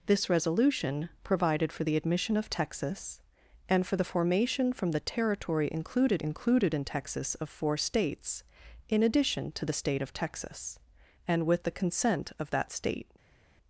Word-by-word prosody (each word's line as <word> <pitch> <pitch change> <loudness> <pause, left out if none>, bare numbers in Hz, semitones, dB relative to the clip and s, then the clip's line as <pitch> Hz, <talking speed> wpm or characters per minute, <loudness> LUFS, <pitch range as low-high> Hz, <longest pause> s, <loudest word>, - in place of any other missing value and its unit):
This 200 -1 +4
resolution 170 - +2
provided 165 -5 +2
for - - -4
the 155 -1 +1
admission 175 +7 +1
of 215 0 -1
Texas, 155 +1 -4 0.5
and 185 0 +4
for 195 - -1
the 185 - +3
formation 195 +9 +2
from 185 -8 -1
the 150 - +1
territory 180 -7 0
included 195 - +1
included 175 +3 +2
in 140 -2 -2
Texas 135 -1 -3
of 155 -2 -7
four 150 -1 -1
states, 215 +9 -1 0.5
in 220 -1 +4
addition 265 - +3
to 160 - -5
the 155 - -1
state 140 -2 -1
of 135 - -7
Texas, - - -6 0.5
and 165 -2 +2
with 175 +1 +3
the 170 - -1
consent 185 +4 0
of 155 -1 -6
that - - -1
state. - - -4
175 Hz, 160 wpm, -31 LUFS, 155-210 Hz, 0.5 s, This